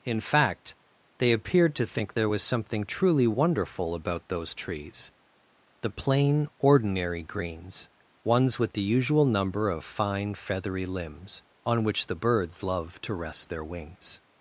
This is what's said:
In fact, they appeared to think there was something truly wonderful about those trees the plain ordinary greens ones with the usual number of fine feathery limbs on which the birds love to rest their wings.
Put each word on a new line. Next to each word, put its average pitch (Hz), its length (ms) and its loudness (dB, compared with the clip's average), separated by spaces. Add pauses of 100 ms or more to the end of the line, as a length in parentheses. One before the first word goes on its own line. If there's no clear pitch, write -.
In 113 160 -2
fact, 123 560 0 (440)
they 123 120 4
appeared 156 440 4
to 120 100 0
think - 300 -6
there 110 160 0
was 104 160 2
something 110 420 -2
truly 151 420 2
wonderful 107 680 0
about 85 340 -6
those 82 240 -4
trees - 580 -10 (680)
the 113 100 -4
plain 143 560 2 (120)
ordinary 95 640 2
greens 85 680 -8 (340)
ones 123 360 4
with 117 140 0
the 104 80 -2
usual 127 440 4
number 101 440 2
of 80 160 -4
fine 101 500 -2
feathery 92 500 -4
limbs 87 580 -8 (220)
on 117 180 2
which 107 240 0
the 95 80 -4
birds 95 480 0
love 92 380 -4
to 107 140 -6
rest 82 340 -6
their 80 140 -6
wings. 82 580 -10 (200)